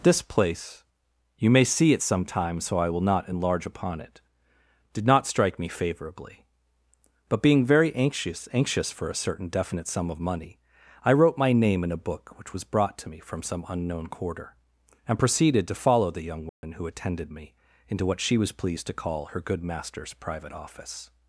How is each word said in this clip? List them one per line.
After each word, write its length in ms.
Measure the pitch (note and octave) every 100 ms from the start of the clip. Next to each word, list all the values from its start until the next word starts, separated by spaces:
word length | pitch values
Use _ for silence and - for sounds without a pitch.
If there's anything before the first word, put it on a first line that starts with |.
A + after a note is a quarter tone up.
This 200 | F3 E3+
place 600 | - - F#2 E2 - - _ _ _ _ _ _
you 140 | A2+
may 120 | B2+
see 300 | B2 - E3
it 80 | C3
sometime, 580 | - F#2+ F2+ G2+ E2+ E2+
so 200 | - F#2
I 100 | E2+
will 120 | E2+
not 280 | F#2+ F#2+ -
enlarge 380 | F#2 F2+ F2 -
upon 340 | - F#2 D#2+
it 180 | - _ _ _ _ _ _ _ _
did 120 | -
not 220 | A2 C3+ -
strike 320 | - G2 -
me 80 | E2+
favorably; 800 | - F2 E2 D#2 - - - _ _ _ _ _ _ _ _ _
but, 140 | A2+
being 200 | D3 D3
very 300 | B2 D3 D#3+
anxious 560 | B2+ C#3 - F2 E2 -
anxious 400 | B2 C#3 - -
for 200 | - E2
a 100 | -
certain 260 | - E2 F2+
definite 400 | F#2+ F2+ F2+ -
sum 220 | G2 F2
of 100 | E2
money, 400 | F2 F2 D#2+ - _ _ - -
I 80 | B2
wrote 240 | C#3 E3 -
my 160 | C3+
name 300 | A#2+ A2 F#2
in 80 | F2
a 140 | E2+
book 280 | F2+ D#2 - -
which 120 | -
was 120 | F#2
brought 340 | - A2 G2+ -
to 120 | F#2+
me 120 | D#2
from 220 | - E2
some 240 | - F2+ E2
unknown 400 | F2+ F2 E2+ D#2+
quarter, 480 | - F2+ D#2+ - _ _ _ _ _ -
and 140 | A#2
proceeded 480 | B2+ - D#3+ B2 F2
to 160 | F#2+
follow 260 | C3+ A#2+ F#2
the 200 | D#2 E2
young 160 | D#2+ D#2+
woman 340 | _ D#2+ -
who 60 | E2
attended 440 | - F#2+ E2+ D#2
me 240 | D2+ D2+ _ _ _ _
into 160 | G2 F#2
what 160 | F#2+
she 160 | - A#2+
was 140 | G2+
pleased 340 | - F#2 E2 -
to 80 |
call 320 | F2+ - D#2 D2
her 160 | F#2
good 200 | - F#2
master's 520 | E2+ E2 - - -
private 400 | - - D#2 D#2
office. 560 | D#2 D#2 - - - - _